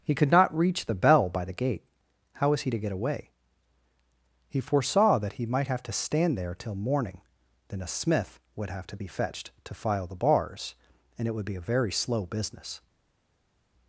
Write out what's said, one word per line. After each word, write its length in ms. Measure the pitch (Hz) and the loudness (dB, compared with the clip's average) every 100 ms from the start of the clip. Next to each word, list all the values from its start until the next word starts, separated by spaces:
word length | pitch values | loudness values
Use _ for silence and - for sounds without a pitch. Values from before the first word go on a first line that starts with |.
He 120 | - | -2
could 160 | 143 143 | 2 6
not 240 | 175 185 | 6 6
reach 300 | 160 180 180 | 2 0 0
the 100 | - | -4
bell 340 | 98 127 151 90 | 2 6 6 4
by 160 | 90 | -2
the 80 | 90 | -4
gate; 320 | 90 127 98 _ _ _ _ _ | -2 -2 -2 _ _ _ _ _
how 160 | - 147 | -2 0
was 120 | 147 | 2
he 100 | 135 | 0
to 80 | 117 | -2
get 120 | 104 | -2
away. 380 | 95 127 147 - _ _ _ _ _ _ _ _ _ _ _ _ | -2 -4 -4 -10 _ _ _ _ _ _ _ _ _ _ _ _
He 100 | 135 | -4
foresaw 600 | - 143 123 196 214 123 | 2 2 4 4 4 4
that 140 | 101 | 0
he 120 | - | -4
might 220 | 113 131 139 | -2 -2 -2
have 160 | - | -4
to 80 | - | -4
stand 460 | - - 151 175 107 | -6 -2 0 2 0
there 180 | 90 | -4
till 200 | 87 117 | -6 -8
morning, 460 | 98 110 143 104 90 _ _ _ _ _ | -4 0 0 -2 -8 _ _ _ _ _
then 140 | 98 | -8
a 60 | 90 | -6
smith 520 | - 165 147 104 - _ | -4 0 0 0 -12 _
would 140 | - 101 | -8 -6
have 180 | 92 - | -8 -10
to 100 | |
be 120 | 95 95 | -10 -8
fetched 440 | - 101 - - _ | -4 -4 -4 -16 _
to 100 | - | -16
file 320 | - 113 101 87 | -4 0 0 -2
the 80 | |
bars, 600 | 92 131 139 80 - - - _ _ _ - | -2 4 4 2 -8 -14 -14 _ _ _ -6
and 100 | 117 | -4
it 80 | |
would 100 | 110 | -4
be 100 | 98 | -4
a 60 | 92 | -6
very 300 | 85 123 113 | -2 0 0
slow 340 | - - 117 | -2 -2 -2
business. 560 | 90 107 104 - - - _ _ _ _ _ _ _ _ _ _ | -2 -4 -6 -8 -16 -16 _ _ _ _ _ _ _ _ _ _